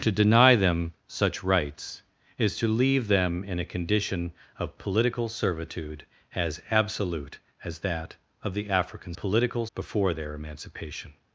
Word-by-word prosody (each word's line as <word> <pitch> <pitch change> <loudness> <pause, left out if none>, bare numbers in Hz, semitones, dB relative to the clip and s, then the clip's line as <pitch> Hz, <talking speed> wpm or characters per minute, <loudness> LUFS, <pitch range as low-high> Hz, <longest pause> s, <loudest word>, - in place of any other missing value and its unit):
To 110 - +3
deny 115 +5 +8
them 85 -5 +1
such - - -1
rights, 85 -6 -1 0.4
is 105 - +1
to 115 - +1
leave 125 +2 +3
them 90 -3 +2
in 95 -3 -4
a 85 - -2
condition 90 -1 -1 0.3
of - - -6
political 115 +3 0
servitude 80 -7 -4 0.3
as 80 -3 -2
absolute 100 -9 0 0.3
as 85 0 -7
that 80 -3 -4 0.3
of 100 - -4
the 105 0 -4
African 90 -2 -1
political 115 +3 0
before 95 -5 0
their 75 -1 -7
emancipation. 75 -1 -10
95 Hz, 135 wpm, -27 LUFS, 85-110 Hz, 0.4 s, deny